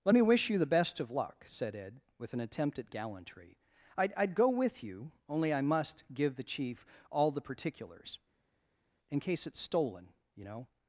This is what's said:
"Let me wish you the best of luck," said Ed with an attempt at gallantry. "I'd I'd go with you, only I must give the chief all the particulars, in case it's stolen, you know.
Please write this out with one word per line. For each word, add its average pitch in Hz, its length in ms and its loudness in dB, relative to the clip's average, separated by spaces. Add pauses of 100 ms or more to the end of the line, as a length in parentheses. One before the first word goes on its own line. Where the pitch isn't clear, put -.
"Let 202 120 8
me 247 80 10
wish 233 280 6
you 208 80 2
the 160 80 6
best 165 360 2
of 113 100 -6
luck," 123 340 -4
said 107 300 -6
Ed 104 240 -12 (180)
with 120 140 -10
an 123 80 -4
attempt 135 400 -2
at 117 100 -12
gallantry. 95 680 -10 (400)
"I'd 196 180 0
I'd 202 180 0
go 226 140 6
with 254 340 0
you, 107 300 -10 (160)
only 156 240 0
I 139 80 0
must 147 440 0 (100)
give 135 240 0
the 131 60 -8
chief 123 420 -6 (240)
all 147 220 2
the 139 100 -6
particulars, - 760 -10 (920)
in 143 100 -2
case 175 260 -4
it's - 140 -10
stolen, 95 540 -2 (200)
you 101 120 -14
know. 110 240 -12 (200)